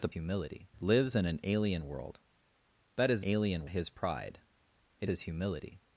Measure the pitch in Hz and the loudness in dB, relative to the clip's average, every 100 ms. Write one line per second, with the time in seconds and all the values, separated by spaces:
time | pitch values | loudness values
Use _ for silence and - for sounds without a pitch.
0 | - 85 82 98 76 - - - 90 120 | -4 -4 -4 -4 -4 -10 -16 -4 4 6
1 | 131 120 87 80 98 107 107 87 71 69 | 6 2 2 0 0 2 2 0 -4 -8
2 | 64 - _ _ _ _ _ _ _ - | -10 -14 _ _ _ _ _ _ _ 0
3 | 127 113 95 104 104 87 71 92 82 - | 2 2 2 2 2 0 -2 -4 -4 -4
4 | 92 67 50 - _ _ _ _ _ _ | -4 -2 -8 -14 _ _ _ _ _ _
5 | 101 90 - 82 98 78 - - _ | -2 -2 -4 -2 -2 -2 -8 -16 _